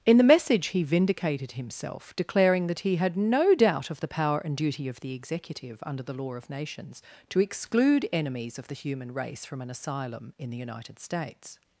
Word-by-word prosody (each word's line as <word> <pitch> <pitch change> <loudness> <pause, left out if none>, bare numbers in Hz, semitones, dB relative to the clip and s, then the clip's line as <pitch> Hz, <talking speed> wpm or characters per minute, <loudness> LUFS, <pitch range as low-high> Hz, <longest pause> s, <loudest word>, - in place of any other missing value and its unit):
In 230 +1 +9
the 250 - +9
Message 280 - +7
he 185 - 0
vindicated 165 -5 +1
himself, 125 -3 -10
declaring 185 0 +4
that 175 -2 -3
he 190 -2 0
had 180 0 0
no 255 - +5
doubt 220 - +4
of 155 - -8
the 160 - -4
power 150 -2 0
and 150 -3 -5
duty 145 -2 -2
of 125 -1 -8
the 130 -1 -8
Executive 140 -3 -9
under 140 -3 -7
the 135 +2 -9
law 135 -1 -7
of 120 +2 -12
nations 145 +1 -10 0.3
to 185 - +1
exclude 240 +8 +3
enemies 130 -8 -3
of 135 - -12
the 145 - -9
human 130 -3 -7
race 130 -1 -7
from 140 -2 -10
an 125 - -10
asylum 130 -2 -8
in 130 -5 -9
the 120 - -8
United 115 -2 -11
States. 165 -8 -8
150 Hz, 200 wpm, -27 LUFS, 130-185 Hz, 0.3 s, In